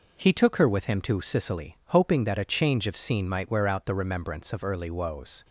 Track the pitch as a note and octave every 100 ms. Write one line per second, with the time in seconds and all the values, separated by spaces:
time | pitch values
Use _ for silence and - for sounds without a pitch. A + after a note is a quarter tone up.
0 | _ - F#3+ - A#3+ - C#3+ G2 - G2+
1 | - G2+ - A#2+ - F2+ D2+ - _ F3
2 | F#3 D#3 A2 G2+ G2+ - D#3 B2+ G#2 -
3 | - A2+ F#2 F#2 F#2 A2 G2+ F#2+ - G2
4 | F#2+ F2+ E2+ D2+ - G2 G2 F#2 E2+ E2+
5 | E2+ D2 B1+ - -